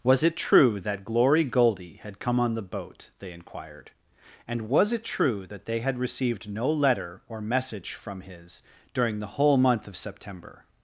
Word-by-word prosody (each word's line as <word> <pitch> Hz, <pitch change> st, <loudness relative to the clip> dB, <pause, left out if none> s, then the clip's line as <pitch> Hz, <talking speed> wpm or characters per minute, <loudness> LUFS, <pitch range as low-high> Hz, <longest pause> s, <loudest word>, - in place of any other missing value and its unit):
Was 130 Hz, +3 st, +4 dB
it 165 Hz, 0 st, +3 dB
true 115 Hz, -7 st, +5 dB
that 100 Hz, 0 st, -5 dB
Glory 125 Hz, +9 st, +3 dB
Goldie 115 Hz, -, +1 dB
had 105 Hz, -2 st, -12 dB
come 120 Hz, 0 st, 0 dB
on 120 Hz, -2 st, +1 dB
the 115 Hz, -, -4 dB
boat? 95 Hz, -, -10 dB
They 95 Hz, -2 st, -10 dB
inquired. 85 Hz, 0 st, -14 dB, 0.6 s
And 120 Hz, -2 st, -5 dB
was 205 Hz, -, +4 dB
it 230 Hz, -1 st, -3 dB
true 105 Hz, -, 0 dB
that 105 Hz, -2 st, -13 dB
they 115 Hz, 0 st, -2 dB
had 130 Hz, +1 st, -2 dB
received 125 Hz, -4 st, -2 dB
no 110 Hz, +7 st, -2 dB
letter 125 Hz, -, +1 dB
or 110 Hz, -1 st, -8 dB
message 115 Hz, -3 st, -2 dB
from 95 Hz, -2 st, -10 dB
his 85 Hz, -2 st, -12 dB, 0.3 s
during 115 Hz, -4 st, 0 dB
the 105 Hz, -, -5 dB
whole 140 Hz, +6 st, +3 dB
month 125 Hz, -4 st, +3 dB
of 100 Hz, -3 st, -10 dB
September? 100 Hz, -3 st, -11 dB
115 Hz, 185 wpm, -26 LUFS, 100-130 Hz, 0.6 s, true